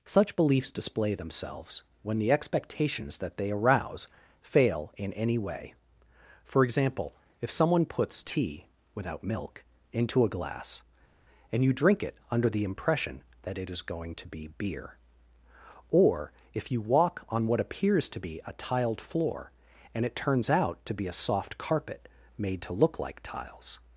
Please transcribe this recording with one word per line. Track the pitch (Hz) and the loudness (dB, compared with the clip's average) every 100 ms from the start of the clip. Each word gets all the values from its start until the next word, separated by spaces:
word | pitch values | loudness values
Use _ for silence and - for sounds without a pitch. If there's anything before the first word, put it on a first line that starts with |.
Such | - 190 208 | 4 4 4
beliefs | - 156 135 - | 2 4 4 2
display | - - - 107 | 0 -2 0 -2
themselves | 92 82 - 69 69 - - _ _ | -2 -2 -2 -2 -10 -12 -12 _ _
when | 104 110 | -4 0
the | 107 | 2
expectations | 147 - 156 - - 151 - - - | 2 2 -2 -4 -4 -2 -2 -4 -4
that | 90 - | -4 -4
they | 101 | -4
arouse | 104 117 131 - - - - _ _ | 2 4 4 2 -10 -14 -20 _ _
fail | - 151 123 80 76 - | 2 4 4 2 -6 -8
in | 101 | -8
any | - 117 117 | -2 -2 0
way. | 95 73 - _ _ _ _ _ - - | -2 -8 -12 _ _ _ _ _ -20 -20
For | - 135 | 0 2
example, | 127 143 135 - 80 _ _ _ | 4 4 0 0 -8 _ _ _
if | 120 | 0
someone | - 165 170 | 4 6 4
puts | 160 - 107 - | 2 0 0 0
tea | - - 98 73 - _ _ | 0 -2 -2 -6 -16 _ _
(without | - 90 - | -8 -8 -6
milk) | 92 - - - _ _ _ | -6 -6 -8 -16 _ _ _
into | 113 120 131 | -2 2 2
a | 110 | 2
glass, | 92 73 - - - _ _ _ _ _ _ _ | 0 -6 -6 -10 -12 _ _ _ _ _ _ _
and | 120 | 2
you | 131 | 2
drink | 131 160 202 | 4 4 4
it | 80 - _ | -2 -8 _
under | 117 117 | 0 2
the | 104 | 0
impression | 104 95 - 160 - 67 - _ | -2 -2 0 0 -2 -10 -16 _
that | - 95 | -8 -8
it | 90 | -6
is | 90 | -8
going | - 85 82 | -8 -8 -8
to | 80 87 | -10 -12
be | 80 78 | -12 -12
beer; | - 101 73 - - _ _ _ _ _ - - - _ | -6 -6 -6 -10 -18 _ _ _ _ _ -20 -20 -20 _
or | 165 170 80 73 - _ | 6 6 4 -8 -14 _
if | 104 - | -8 -4
you | 120 | -4
walk | 107 135 170 - - | 2 4 4 0 -4
on | 113 113 | 0 2
what | 117 | 0
appears | - - 196 196 - | -2 0 2 2 0
to | 101 | -4
be | 90 80 - | -8 -10 -12
a | |
tiled | - - 127 117 110 | -12 -2 0 0 -4
floor, | - 165 156 65 - _ _ - - | -6 -2 -2 -4 -12 _ _ -20 -10
and | 113 | -4
it | 117 - | -2 0
turns | - 131 117 | 2 2 4
out | 165 113 - | 2 2 -4
to | - | -6
be | 98 92 | -4 -2
a | - | 2
soft | - 101 - - | 2 2 -2 -12
carpet | - 156 - - - - - - | -2 -2 -2 -14 -16 -20 -20 -6
made | 101 92 | -4 -4
to | - | -6
look | 92 160 - | 2 2 2
like | 67 - | -10 -10
tiles. | - 64 60 - - - - | -12 -10 -12 -12 -12 -12 -18